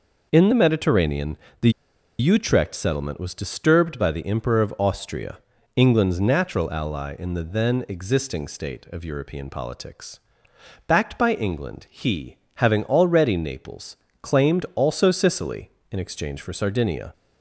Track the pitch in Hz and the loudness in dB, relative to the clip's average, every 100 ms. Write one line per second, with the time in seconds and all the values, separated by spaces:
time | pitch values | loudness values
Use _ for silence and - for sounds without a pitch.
0 | _ _ _ 156 196 240 190 160 165 110 | _ _ _ 6 6 6 4 2 2 4
1 | 78 71 73 76 - _ 117 - _ _ | 4 0 -4 -8 -14 _ 2 2 _ _
2 | _ - 135 214 - 101 73 - 92 73 | _ -2 2 2 4 2 2 -4 -4 -2
3 | 71 - 90 - 98 - 156 160 170 139 | -4 -6 -10 -8 -10 -2 4 4 2 0
4 | 90 80 87 110 123 113 104 - 98 92 | -2 -2 -2 -2 0 2 0 0 -2 -2
5 | - 69 50 - _ _ _ - 127 113 | -8 -8 -8 -14 _ _ _ 2 4 6
6 | 95 90 104 151 180 - 82 80 78 73 | 2 2 2 0 0 -4 -4 -4 -4 -6
7 | 71 71 90 87 82 107 117 127 120 92 | -8 -8 -6 -6 -4 -2 0 -2 -4 -10
8 | 95 131 - 85 71 - 76 60 - 85 | -2 -2 -2 -6 -8 -8 -8 -10 -12 -10
9 | 82 71 69 71 69 73 62 62 - - | -8 -8 -8 -10 -10 -8 -8 -10 -16 -16
10 | - - _ _ _ _ - - - 170 | -20 -20 _ _ _ _ -20 -20 0 2
11 | 226 - 233 - 104 76 67 - - - | 2 0 0 0 -2 -4 -8 -12 -18 -4
12 | 139 85 62 _ _ - 117 107 - 143 | -2 -2 -6 _ _ 0 2 2 2 2
13 | 180 165 143 90 78 65 - 50 - - | 4 4 4 2 -2 -6 -12 -16 -18 -20
14 | _ _ - 139 143 180 - - 143 - | _ _ 0 2 4 2 -2 0 0 4
15 | 190 180 185 - 71 53 - _ _ 95 | 2 4 0 0 -6 -8 -12 _ _ -8
16 | 90 - 76 69 - 87 101 110 110 67 | -8 -6 -6 -6 -10 -4 -2 0 0 -2
17 | 50 - _ _ | -8 -18 _ _